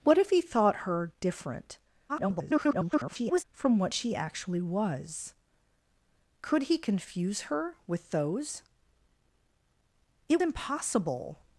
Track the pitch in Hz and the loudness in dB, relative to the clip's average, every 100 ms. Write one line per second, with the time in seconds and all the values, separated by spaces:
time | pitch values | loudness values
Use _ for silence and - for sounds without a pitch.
0 | - 320 392 359 339 233 208 - - 170 | 6 6 6 4 4 4 4 2 -4 -4
1 | 170 _ 180 - - 117 - - _ _ | -4 _ -2 -2 -10 -10 -12 -20 _ _
2 | _ 294 196 170 143 302 294 185 170 302 | _ -2 -2 -2 0 2 4 2 0 0
3 | - - 233 349 - - 269 220 185 - | -2 -4 0 0 -2 -2 2 4 2 -2
4 | 240 - - - - 175 175 185 214 139 | -4 -4 -4 -6 -4 -2 -2 -2 -2 -4
5 | 160 - - _ _ _ _ _ _ _ | -8 -12 -14 _ _ _ _ _ _ _
6 | _ _ _ _ - 302 277 330 - 196 | _ _ _ _ 0 0 2 0 2 -2
7 | - 180 180 208 - 302 330 330 - 170 | -2 -4 -2 -4 -4 -4 -4 -10 -6 -6
8 | - 165 147 202 302 - _ _ _ _ | -2 0 0 -2 -6 -12 _ _ _ _
9 | _ _ _ _ _ _ _ _ _ _ | _ _ _ _ _ _ _ _ _ _
10 | _ _ _ 330 349 - - 294 - 226 | _ _ _ 2 2 -2 -6 -4 0 0
11 | 160 127 78 - _ | 0 -6 -8 -14 _